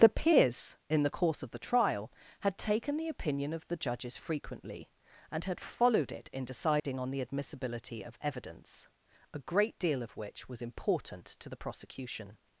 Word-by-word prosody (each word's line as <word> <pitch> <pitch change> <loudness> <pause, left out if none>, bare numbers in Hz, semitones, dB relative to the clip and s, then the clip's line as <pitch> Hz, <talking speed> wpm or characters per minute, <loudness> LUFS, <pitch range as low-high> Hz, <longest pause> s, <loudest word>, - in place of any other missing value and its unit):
The 225 - +13
Peers 220 - +6
in 155 -1 +4
the 145 - +2
course 165 -6 +1
of 120 - -8
the - - -8
trial 200 - +2 0.3
had 200 -1 0
taken 230 +8 +2
the 325 +1 -3
opinion 150 - -2
of 165 -1 -7
the 175 - -2
judges 125 -3 -1
frequently, 155 -3 -7 0.4
and 160 +1 -2
had 185 -2 -3
followed 240 - +3
it - - -9
in 135 - -4
deciding 140 +2 +4
on 130 0 -3
the 135 0 -2
admissibility 125 -3 -2
of 115 +3 -12
evidence, 145 -4 -3 0.4
a - - -6
great 200 - +1
deal 150 -8 +1
of 115 -3 -9
which 105 +3 -9
was 125 -2 -5
important 120 0 -2
to - - -6
the - - -8
prosecution. 110 -5 -6
140 Hz, 175 wpm, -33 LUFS, 125-175 Hz, 0.4 s, The